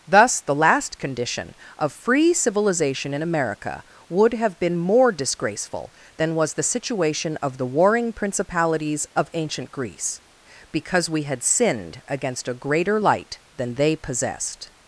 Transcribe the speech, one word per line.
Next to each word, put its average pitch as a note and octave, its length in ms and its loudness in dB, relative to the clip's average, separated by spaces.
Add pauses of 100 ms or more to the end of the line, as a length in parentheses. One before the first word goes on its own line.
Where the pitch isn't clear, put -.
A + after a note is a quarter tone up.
Thus G#3 340 6
the C#3+ 140 -2
last F3 420 2
condition A#2+ 580 -8 (220)
of D3 160 -2
free D4+ 400 2
civilization F3+ 800 0
in C#3+ 80 -4
America B2 640 -2 (260)
would G#3+ 240 4
have A3 260 -2
been F3 180 0
more A3 340 4
disgraceful B2 800 -6 (240)
than D#3+ 180 0
was D#3 200 0
the D3+ 80 -2
situation D#3+ 760 -2
of C3 200 -6
the C3 80 -2
warring G#3 480 2
principalities E3 920 -2 (100)
of E3 180 0
ancient D#3 380 -6
Greece, - 500 -8 (500)
because E3 380 -2
we D#3 140 -2
had C#3 200 -6
sinned B2+ 640 0
against C3+ 400 -6
a B2+ 60 -4
greater E3 460 0
light C#3 420 0 (180)
than A#2+ 180 -4
they D3+ 220 2
possessed. - 760 -6 (160)